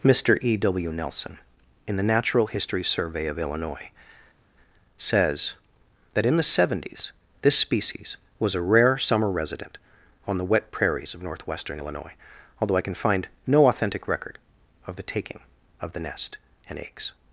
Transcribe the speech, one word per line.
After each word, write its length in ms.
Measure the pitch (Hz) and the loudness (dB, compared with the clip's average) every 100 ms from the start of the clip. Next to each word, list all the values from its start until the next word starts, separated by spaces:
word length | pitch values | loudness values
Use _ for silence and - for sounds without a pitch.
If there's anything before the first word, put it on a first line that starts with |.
Mister 360 | 139 127 - 110 | 6 4 4 2
E 160 | 123 107 | 2 2
W 340 | 101 92 85 | 0 0 -4
Nelson, 460 | 82 76 - - 82 _ _ _ _ - | -4 -4 -6 -6 -12 _ _ _ _ -6
in 80 | |
the 140 | 98 104 | -2 2
Natural 380 | 113 - 123 107 | 2 2 0 0
History 360 | 104 - 92 | -2 -2 -2
Survey 440 | 90 - 82 80 78 | -2 -2 -4 -4 -4
of 100 | 78 | -4
Illinois, 540 | 76 78 80 73 - _ - - - _ _ _ _ _ _ _ | -4 -4 -6 -8 -14 _ -20 -20 -20 _ _ _ _ _ _ _
says, 560 | - 104 85 71 - - _ _ _ _ _ | 2 4 2 0 -6 -8 _ _ _ _ _
that 120 | - 110 | -2 0
in 100 | 165 | 2
the 60 | |
seventies 720 | - - 175 98 - - - _ _ _ | 2 2 2 0 -6 -12 -14 _ _ _
this 140 | 143 - | 4 4
species 600 | - 110 - - - - _ _ | 4 0 -2 -6 -12 -12 _ _
was 120 | 107 | -2
a 60 | 92 | 0
rare 380 | 87 113 123 131 | 4 6 6 4
summer 320 | - 110 107 | 0 2 2
resident 480 | 87 78 - - - _ _ _ _ - | -2 -4 -6 -12 -18 _ _ _ _ -6
on 120 | 92 | -4
the 120 | 92 | 2
wet 220 | 107 - | 0 0
prairies 420 | - 92 71 78 | -2 -2 0 -6
of 80 | 87 | -10
Northwestern 560 | 90 80 - 80 - 73 | -10 -10 -8 -8 -8 -8
Illinois, 360 | 73 73 73 - - - - _ | -8 -8 -12 -18 -20 -20 -20 _
although 160 | 104 92 | 2 2
I 60 | |
can 120 | 98 | 0
find 340 | 90 113 98 - _ - | -2 0 0 -2 _ 2
no 200 | 143 139 | 6 6
authentic 420 | - 107 - - | 4 -2 -4 -4
record 300 | 80 - - _ _ _ _ - | -4 -4 -16 _ _ _ _ -14
of 80 | 90 | -12
the 60 | |
taking 380 | - 107 - - - _ _ _ | -6 -6 -6 -14 -18 _ _ _
of 100 | 87 | -10
the 80 | 90 | -8
nest 380 | 80 - - - _ _ - | -8 -6 -8 -8 _ _ -14
and 80 | 76 | -12
eggs. 360 | - - - _ _ | -12 -14 -14 _ _